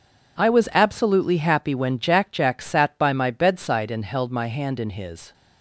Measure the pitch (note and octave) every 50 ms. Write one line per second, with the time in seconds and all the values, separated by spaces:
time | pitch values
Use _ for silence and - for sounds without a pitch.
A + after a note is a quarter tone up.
0 | _ _ _ _ _ _ _ - G3 A3+ A#3 A#3+ G#3+ - - E3+ G#3 G#3 - -
1 | A#3+ G#3+ G3 F#3+ D#3+ D#3+ F3+ E3 D3 E3+ D#3 D3 _ D3+ C#3 B2 C3 B2+ C3 A#2+
2 | - E3+ E3+ F#3+ G3+ _ - - D3 B2+ B2 - - - - D#3 D3 - _ _
3 | D3+ C#3+ C3+ C3+ C3 B2+ A#2 _ E3+ F#3 F#3 F3 - - B2+ A2+ G#2+ G#2+ A#2 A2+
4 | G#2 G2 C#3 C3+ B2+ A#2+ B2+ A#2+ A#2 A#2 A2+ D3 C#3+ C#3 C3+ A#2 A2+ G#2+ F#2 G#2+
5 | F#2+ F2 E2+ E2 - - _ _ _ _ _ _